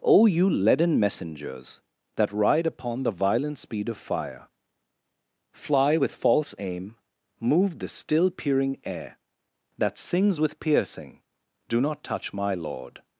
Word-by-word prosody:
O 435 - +8
you 185 -2 +4
leaden 155 - +3
messengers, 75 -10 -4 0.4
That - - +1
ride 105 +11 +2
upon 125 -5 -3
the 125 - +1
violent 115 +10 0
speed 105 0 -5
of 115 - -5
fire, - - -6 1.0
Fly 145 +2 +2
with 150 -4 +1
false 150 -1 +2
aim; 95 +3 -7 0.4
move 165 +9 +2
the - - -6
still 165 +4 +2
peering 135 -6 -1
air, - - -8 0.6
That 105 0 0
sings 185 - +2
with 155 0 -1
piercing; 155 -2 -1 0.5
do 115 0 +2
not 150 +2 -2
touch - - -5
my 100 0 -1
lord. 85 -4 -8
135 Hz, 135 wpm, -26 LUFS, 100-155 Hz, 1.0 s, O